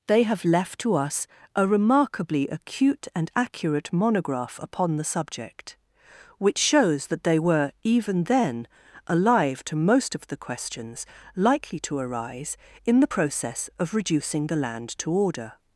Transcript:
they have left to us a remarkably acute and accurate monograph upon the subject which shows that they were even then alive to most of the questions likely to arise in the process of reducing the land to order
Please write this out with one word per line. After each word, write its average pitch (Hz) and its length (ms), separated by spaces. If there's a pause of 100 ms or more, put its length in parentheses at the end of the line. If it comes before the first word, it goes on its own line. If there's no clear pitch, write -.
they 220 160
have 214 200
left 175 360
to 226 160
us 143 320 (280)
a 196 120
remarkably 208 800
acute - 640
and 165 200
accurate 156 580
monograph 170 680
upon 165 340
the 151 80
subject - 720 (640)
which 196 200
shows 185 480
that 165 180
they 165 140
were 156 340 (100)
even 214 420
then 151 440 (400)
alive 170 560
to - 100
most 196 400
of - 140
the 139 80
questions - 680 (300)
likely 220 460
to 143 180
arise 123 580 (280)
in 240 160
the 294 120
process - 680
of 170 160
reducing 151 540
the 160 80
land 117 420
to 160 120
order 165 420 (220)